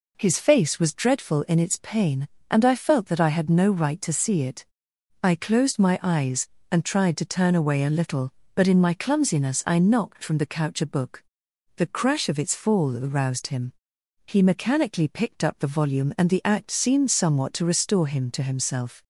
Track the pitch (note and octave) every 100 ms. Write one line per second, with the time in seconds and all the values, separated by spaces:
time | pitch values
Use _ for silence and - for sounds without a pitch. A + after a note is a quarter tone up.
0 | _ _ G3 - - D4 D#3 - E3 -
1 | A#3 - - D3+ - E3 E3 - - A3
2 | F3+ C3+ C#3+ - _ A3 B3+ B3+ - D4
3 | G3 E3+ D#3+ D#3+ D#3 E3 G3 F#3 D3+ D#3
4 | - D3 - F#3 B2+ - - _ _ _
5 | _ _ F#3+ E3+ - A3+ C4+ - F#3+ F#3
6 | F#3 D#3+ C3 B2+ - - _ E3+ - G3
7 | F#3+ D3+ D#3+ - F3+ F3 D3+ C#3+ C#3+ D#3
8 | E3 C#3+ C3 - - - F#3+ F#3 F3 E3+
9 | - D4+ C#4+ D3+ C3+ C3 - E3+ F#3 A#3+
10 | F#3 - - D3+ D3+ E3 D#3 - D3 D3
11 | B2+ - _ _ _ _ _ - F3 -
12 | B3 - - D3 C#3+ - A3 G#3 C#3+ A#2+
13 | C#3 C#3 C3 B2+ - C3 B2 _ _ _
14 | _ _ - G3+ F#3 F3 G#3+ D4+ C#4 -
15 | D3+ - A3+ _ D#3 - C#3+ D3 D3 C3+
16 | C#3 - F3+ F#3 - G#3+ - - B3 C#4
17 | C4+ - E3+ C#3+ C3 - E3+ E3+ - G3+
18 | D3+ C#3+ B2+ - C3+ C3 - C3 A#2+ -